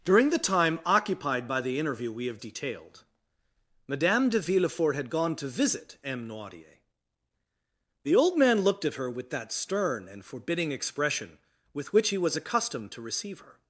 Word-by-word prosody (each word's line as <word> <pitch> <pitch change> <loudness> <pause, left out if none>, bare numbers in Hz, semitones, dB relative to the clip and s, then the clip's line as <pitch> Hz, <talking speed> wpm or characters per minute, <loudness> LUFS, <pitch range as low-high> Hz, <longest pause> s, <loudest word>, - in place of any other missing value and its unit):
During 220 - +6
the 335 - +2
time 170 - +3
occupied 145 - +1
by 130 0 -1
the 130 +1 -3
interview 130 -6 -3
we 120 +3 -7
have 120 -4 -6
detailed, 115 -3 -9 0.8
Madame 175 - +3
de 225 -1 +2
Villefort 170 -5 +1
had 140 -5 -5
gone 165 0 0
to 140 -3 -6
visit 270 - -1
M. 130 -4 -6
Noirtier. 100 -8 -14 1.2
The - - +3
old 345 +3 +5
man 240 -7 +6
looked 200 -3 +1
at 150 - -1
her 130 -1 -5
with 125 +1 -9
that 115 -1 -6
stern 180 - -2
and 100 0 -16
forbidding 155 - -3
expression 140 - -2 0.4
with 145 -1 -8
which 215 0 +5
he 200 - 0
was 165 -4 0
accustomed 230 - -2
to 120 - -11
receive 185 - -5
her. - - -24
150 Hz, 170 wpm, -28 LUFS, 125-195 Hz, 1.2 s, During